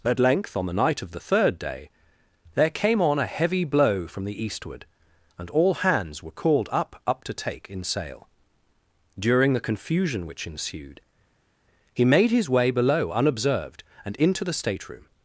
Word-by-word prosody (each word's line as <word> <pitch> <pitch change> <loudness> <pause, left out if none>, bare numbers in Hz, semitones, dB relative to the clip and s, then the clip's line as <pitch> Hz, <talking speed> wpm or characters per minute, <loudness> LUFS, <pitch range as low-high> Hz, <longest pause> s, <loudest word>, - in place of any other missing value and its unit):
At 120 +3 0
length, 130 - +2
on 95 - -2
the 90 - -5
night - - +1
of - - -11
the - - -9
third - - +2
day, - - -9 0.6
there 160 - +4
came 210 +4 +1
on 145 -4 +3
a 140 - 0
heavy 180 +3 0
blow 140 - +2
from 95 +3 -9
the 105 +2 -6
eastward, 110 - -8 0.5
and 85 0 -11
all 175 +4 +3
hands 95 - 0
were 80 - -15
called - - +2
up - - -3
up - - -1
to - - -7
take - - -8
in 95 -2 -9
sail. - - -5 0.9
During 125 +6 +4
the 125 - +1
confusion 110 - -2
which 80 - -9
ensued, 75 -3 -9 0.9
he 120 - +2
made 175 - +6
his 235 -3 +2
way 125 0 +4
below 130 +6 +2
unobserved, 135 - 0 0.2
and 100 0 -8
into 185 +7 +2
the 175 -3 -3
stateroom. 100 -9 -5
125 Hz, 175 wpm, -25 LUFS, 100-160 Hz, 0.9 s, made